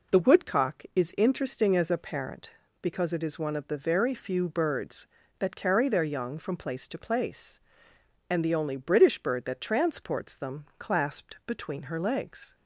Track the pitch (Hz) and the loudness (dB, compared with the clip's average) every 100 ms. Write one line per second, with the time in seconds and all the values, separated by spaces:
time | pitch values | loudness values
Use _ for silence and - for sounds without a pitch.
0 | _ 190 170 320 - 160 131 - - - | _ 4 8 6 6 0 0 -4 -2 0
1 | 165 - 226 254 269 - 202 180 170 170 | 0 2 2 2 -4 0 2 2 2 -2
2 | - 147 131 - - - _ _ 175 - | -2 -6 -6 -10 -16 -20 _ _ -6 -2
3 | 170 165 156 - 151 151 - 147 165 175 | -2 -2 -4 -4 -4 -4 -4 -4 0 2
4 | 247 247 - 180 180 170 156 131 101 - | 0 -2 -4 -2 0 0 0 0 -4 -10
5 | - _ _ _ 190 - 190 196 269 202 | -14 _ _ _ -6 -2 2 2 2 2
6 | 156 143 123 156 - 180 151 127 - - | 0 -2 -4 -6 -6 -6 -4 -8 -8 -14
7 | - 233 151 - - - _ _ - _ | -2 -2 -2 -6 -18 -20 _ _ -20 _
8 | _ _ _ 175 160 160 151 135 135 196 | _ _ _ 0 2 0 0 -4 2 8
9 | 349 - 147 127 127 127 - 220 339 - | 8 6 -2 -2 -4 -8 -2 0 0 -2
10 | - 135 - - 135 143 147 _ - 185 | -4 -6 -6 -10 -8 -8 -12 _ -2 0
11 | 143 - - - - 233 - 143 131 165 | 0 -4 -16 -14 -8 -8 -6 -8 -6 -4
12 | 190 262 - - - _ | -2 -2 -6 -14 -20 _